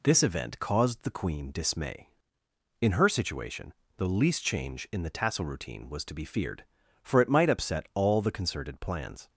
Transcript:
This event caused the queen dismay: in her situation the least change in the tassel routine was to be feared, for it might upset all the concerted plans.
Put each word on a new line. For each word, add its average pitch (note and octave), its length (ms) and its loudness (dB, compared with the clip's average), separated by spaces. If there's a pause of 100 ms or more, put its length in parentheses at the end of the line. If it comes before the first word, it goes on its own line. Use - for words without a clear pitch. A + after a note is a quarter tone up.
This D3+ 200 6
event D2+ 340 -2
caused A#2 460 2
the A2 80 -2
queen D2 400 -4
dismay: - 580 -4 (720)
in A2+ 120 4
her E3 160 4
situation - 680 -4 (220)
the F#2+ 120 0
least A#2 360 2
change C2+ 480 -4
in F#2+ 100 -2
the E2 80 -4
tassel A2 340 -4
routine B1 460 -10
was D2 140 -8
to - 100 -12
be - 100 -6
feared, - 380 -4 (400)
for - 180 4
it - 80 6
might D#3 220 4
upset - 460 -2
all G#2 260 4
the G#2 80 0
concerted - 500 -6
plans. E2 460 -6 (100)